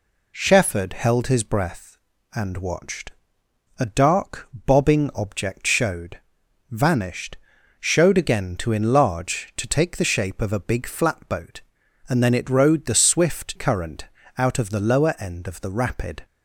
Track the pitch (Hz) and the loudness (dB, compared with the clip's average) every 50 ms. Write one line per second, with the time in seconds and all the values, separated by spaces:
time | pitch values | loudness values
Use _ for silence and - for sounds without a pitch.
0 | _ _ _ _ _ _ _ - - - 190 196 170 - - 104 95 90 - - | _ _ _ _ _ _ _ -8 2 6 6 6 6 4 -2 -2 -4 -4 -6 0
1 | - 117 120 123 120 - 131 120 104 _ 127 104 92 85 - - - - _ _ | 2 2 2 2 2 2 0 0 0 _ 0 -2 -2 -2 -6 -12 -20 -20 _ _
2 | _ _ _ _ _ _ - 123 104 95 92 90 92 92 85 - - - - - | _ _ _ _ _ _ -8 -6 -6 -6 -6 -6 -6 -6 -6 -6 -8 -12 -14 -12
3 | - - - _ _ _ _ _ _ _ _ _ _ _ _ - 131 104 - - | -14 -16 -18 _ _ _ _ _ _ _ _ _ _ _ _ -6 -6 -2 2 4
4 | 135 151 175 202 - _ - - - _ - 107 - - 131 143 135 156 151 151 | 4 4 4 2 -2 _ -16 -18 -18 _ -20 -8 2 4 4 4 6 4 2 4
5 | 147 135 - - 104 98 - - - 95 - - - - - - 127 101 90 85 | 2 -2 -2 -6 -8 -6 -6 -6 -6 -6 -8 -4 -2 -2 0 0 0 -2 -4 -6
6 | 85 90 - - _ _ _ _ _ _ _ _ _ _ 120 107 139 165 175 120 | -10 -14 -18 -20 _ _ _ _ _ _ _ _ _ _ -2 2 2 4 4 2
7 | 92 90 - - - - - - _ _ _ _ _ _ _ _ - - - 156 | -2 -4 -8 -12 -12 -12 -14 -18 _ _ _ _ _ _ _ _ -4 0 4 6
8 | 165 190 202 185 151 - 120 104 95 90 87 - - 120 110 104 107 113 127 143 | 6 6 6 4 2 2 0 0 0 -4 -6 -4 -2 0 0 2 2 4 4 4
9 | 143 104 85 85 85 - - - - - _ - - 107 - 135 170 175 - - | 4 4 0 -4 -6 -8 -8 -8 -10 -12 _ -10 -4 -2 0 0 0 0 -2 -4
10 | 180 - - - 101 95 - - 117 98 107 101 - - - 123 - - - - | -2 0 0 -2 -2 -4 -4 -4 -4 -2 -2 -4 -2 -2 -4 -4 -4 -8 -4 -2
11 | 165 160 - _ - _ 104 85 82 - _ - - _ _ _ _ _ _ _ | -2 -2 -2 _ -8 _ -6 -6 -6 -14 _ -20 -20 _ _ _ _ _ _ _
12 | - - 131 123 120 123 123 123 - - 127 131 139 151 160 147 - - 110 - | -8 -2 0 2 4 4 2 0 0 0 2 4 4 4 4 2 0 -2 0 2
13 | - - - 165 175 151 - - - - - - - 147 117 92 85 80 67 - | 2 2 2 2 0 0 0 -8 -10 -14 -12 -4 -2 -2 -2 -2 -4 -8 -10 -14
14 | - - _ _ - - _ - 127 127 - - 117 92 107 101 101 110 123 139 | -18 -20 _ _ -20 -14 _ -2 -2 0 0 -2 -4 -2 -2 -2 0 2 2 2
15 | 151 160 - - 107 92 87 85 87 92 82 - - 98 92 113 127 - - - | 2 0 0 -4 -8 -8 -8 -8 -10 -12 -12 -8 -10 -6 -4 -2 -4 -2 -4 -6
16 | - 90 78 - - _ _ _ | -8 -8 -10 -12 -16 _ _ _